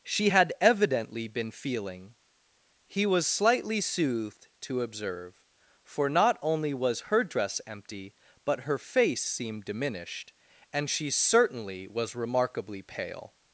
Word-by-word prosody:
She 210 -1 +2
had 190 -3 +6
evidently 180 - +3
been 110 0 -5
feeling, 100 -5 -7 0.7
he 200 +1 -1
was 180 -4 +3
slightly 220 0 +3
soothed 120 - -2
to 125 -2 -3
observe, 100 -6 -8 0.4
for 145 -1 -2
not 195 +11 +4
only 155 -2 -1
was 125 -3 -1
her 220 +3 +2
dress 100 - -2
empty 100 -2 -13 0.3
but - - -1
her - - -2
face - - +2
seemed 110 -4 -4
diminished, 105 -5 -6 0.4
and 145 0 -2
she 150 -2 -1
certainly 115 - +3
was 115 +1 -4
remarkably 120 -4 -2
pale. - - -10
125 Hz, 130 wpm, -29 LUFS, 105-170 Hz, 0.7 s, had